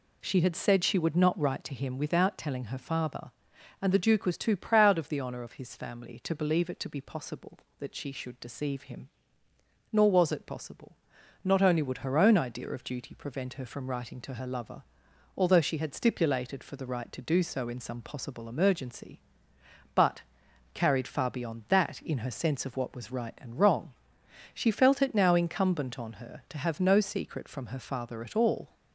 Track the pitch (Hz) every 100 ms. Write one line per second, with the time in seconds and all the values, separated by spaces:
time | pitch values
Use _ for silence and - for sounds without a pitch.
0 | _ _ - 185 175 165 - 196 - 185
1 | 160 156 180 196 143 135 - 117 135 131
2 | 147 170 185 - 151 127 110 131 - 165
3 | 160 - - _ _ _ - _ 196 185
4 | 220 214 185 - - 202 - 220 208 165
5 | 147 143 127 123 120 - 127 - 123 120
6 | 120 - - 156 151 165 170 - 156 143
7 | - 156 - - - - _ _ 139 -
8 | 143 135 127 123 117 - 147 139 - 120
9 | 127 _ _ _ _ _ _ _ _ 214
10 | 214 185 160 156 - 147 - - - _
11 | _ _ - _ 185 190 190 170 135 127
12 | 135 135 208 202 127 120 - 131 - 123
13 | - - 143 131 127 - 127 139 131 127
14 | 117 127 - 120 127 127 117 - - _
15 | _ _ _ - 180 180 151 147 156 -
16 | 233 - 151 131 127 131 - 139 127 123
17 | - - 123 175 170 - 120 123 - 120
18 | - - - 120 113 127 196 175 123 -
19 | - - _ _ _ _ - - - -
20 | 151 - - _ _ _ _ - 165 135
21 | 127 - 127 123 120 113 110 190 165 -
22 | - 139 120 - 160 139 131 131 131 131
23 | 107 123 117 - 117 120 196 131 - -
24 | _ _ _ - - - 226 208 262 277
25 | 269 220 185 175 170 - 190 160 131 127
26 | 113 110 123 135 _ 147 165 156 185 202
27 | 208 - - 131 - - 113 127 - 131
28 | 120 113 113 - 233 - - _ _